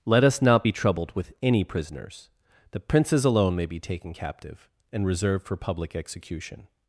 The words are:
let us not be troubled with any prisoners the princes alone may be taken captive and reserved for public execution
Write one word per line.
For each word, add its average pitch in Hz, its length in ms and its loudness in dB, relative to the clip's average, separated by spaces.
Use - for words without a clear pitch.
let 117 180 4
us 135 180 4
not 120 240 6
be 110 80 4
troubled 85 420 -2
with - 280 -6
any 120 240 2
prisoners 76 640 -10
the 90 80 -8
princes 151 440 2
alone 104 300 4
may 87 120 -2
be 82 140 -10
taken 85 320 -10
captive - 580 -12
and 104 160 -2
reserved 95 400 0
for 95 100 -6
public 85 380 -6
execution - 720 -10